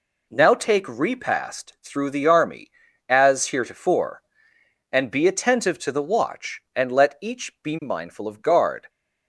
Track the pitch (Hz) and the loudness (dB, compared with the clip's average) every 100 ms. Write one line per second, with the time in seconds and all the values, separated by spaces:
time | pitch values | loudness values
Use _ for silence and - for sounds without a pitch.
0 | _ _ _ 113 160 240 - 202 196 113 | _ _ _ 4 4 4 2 0 -2 -4
1 | 175 254 - 87 64 - - _ - 143 | -4 -4 -4 -4 -4 -16 -20 _ -10 -6
2 | 139 143 143 165 117 62 50 _ _ _ | -4 -2 2 4 2 -6 -20 _ _ _
3 | - 131 135 135 - 139 113 - 185 147 | 0 4 4 4 -2 -4 -6 -4 0 0
4 | 78 - _ _ _ _ _ _ _ 131 | -2 -10 _ _ _ _ _ _ _ -2
5 | 131 135 175 185 - 254 196 160 - 143 | -2 0 0 0 0 0 0 -4 -4 -4
6 | 147 220 - - - - _ 117 127 127 | -2 -2 -2 -8 -14 -16 _ -4 0 4
7 | 143 - 208 247 - _ 156 156 135 87 | 4 2 -12 -10 -14 _ -10 -8 -6 -8
8 | 85 - 104 107 156 170 90 60 - _ | -8 -10 -12 -6 2 2 2 -4 -16 _
9 | _ _ | _ _